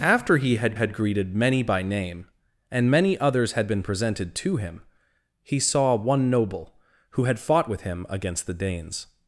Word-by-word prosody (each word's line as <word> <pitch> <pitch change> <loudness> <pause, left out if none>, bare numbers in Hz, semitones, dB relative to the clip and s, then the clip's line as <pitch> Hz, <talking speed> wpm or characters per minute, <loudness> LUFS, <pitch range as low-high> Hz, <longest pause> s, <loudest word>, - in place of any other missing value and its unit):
After 225 -5 +5
he 130 -4 +2
had 110 -1 -1
had 110 -1 -2
greeted 105 -3 -2
many 130 +2 +3
by 110 -5 0
name, 95 -2 -5 0.5
and 125 0 +3
many 185 +6 +5
others 130 -5 +2
had 110 -2 -1
been 100 -4 -1
presented 100 -3 -3
to 180 - -1
him, 85 -5 -8 0.6
he 140 -1 -2
saw 135 -2 +4
one 130 +4 +1
noble 115 -6 -1 0.4
who 130 - -1
had 125 -2 +1
fought 160 0 +2
with 105 - -5
him 90 -2 -7
against 95 -3 -4
the 90 - -6
Danes. 85 -2 -6
110 Hz, 180 wpm, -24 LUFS, 95-130 Hz, 0.6 s, After